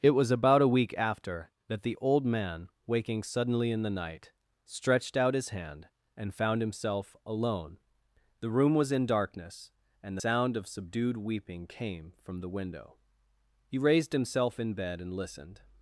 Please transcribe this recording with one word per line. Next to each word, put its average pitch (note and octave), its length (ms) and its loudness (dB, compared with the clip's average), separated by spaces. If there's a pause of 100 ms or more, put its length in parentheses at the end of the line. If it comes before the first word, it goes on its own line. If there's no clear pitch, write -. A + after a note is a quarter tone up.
It C#3 140 6
was B2 160 4
about C3 320 6
a C3 100 6
week B2 240 2
after G2+ 540 -4 (160)
that G#2+ 160 -6
the A#2+ 140 -2
old C#3 280 4
man, F#2 440 -2 (180)
waking A2+ 340 -2
suddenly A#2+ 480 0
in A2 140 0
the G#2 120 -2
night, E2 360 -8 (340)
stretched - 500 0
out C3 200 4
his C3 140 -2
hand D#2+ 400 -10 (280)
and G#2 160 -6
found A2+ 280 0
himself G#2 640 -4
alone. G#2+ 540 -4 (640)
The A#2 100 -4
room C3+ 240 6
was D3 180 4
in C3 140 2
darkness, G2+ 680 -2 (300)
and G2 160 -8
sound A#2 400 0
of G2 100 -6
subdued A#2 480 -4
weeping G2+ 520 -6
came F2 440 -10 (100)
from F2+ 200 -8
the F2+ 80 -8
window. F2+ 480 -8 (720)
He C3 80 -4
raised D3+ 340 4
himself B2 480 0
in A2+ 140 -2
bed F2+ 260 -4
and F2+ 140 -6
listened. F#2 480 -8 (200)